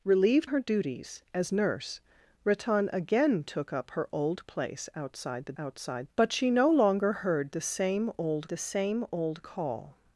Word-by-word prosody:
Relieved 200 - +5
her 280 +1 +1
duties 205 - -3
as 180 +1 -1
nurse, 205 +1 0 0.4
Ratan 205 0 +2
again 210 - +3
took 145 -2 -6
up 125 -2 -5
her 160 - -3
old 155 +5 -2
place - - -6
outside 130 -3 -7
the 140 - -10
outside. 135 -3 -7
But 230 0 +4
she 255 0 +3
no 250 +5 +6
longer 205 -7 +4
heard 150 -7 0
the 165 - -5
same 200 +5 0
old 160 +1 -3
the 170 -2 -6
same 205 +5 -1
old 165 -1 -4
call. - - -7
190 Hz, 160 wpm, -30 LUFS, 155-215 Hz, 0.4 s, no